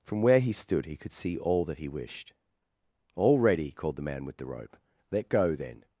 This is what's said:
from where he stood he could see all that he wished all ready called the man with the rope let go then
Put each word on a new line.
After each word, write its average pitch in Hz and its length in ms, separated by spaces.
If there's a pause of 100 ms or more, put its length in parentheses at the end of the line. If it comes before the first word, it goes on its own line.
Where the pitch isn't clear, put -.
from 107 180
where 127 180
he 127 120
stood 78 340
he 76 120
could - 140
see 87 260
all 87 280
that 78 120
he 76 100
wished 69 460 (800)
all 123 240
ready 85 320
called 76 240
the 69 60
man 69 240
with 67 120
the 65 80
rope 62 320 (340)
let 104 180
go 90 260
then 62 300 (160)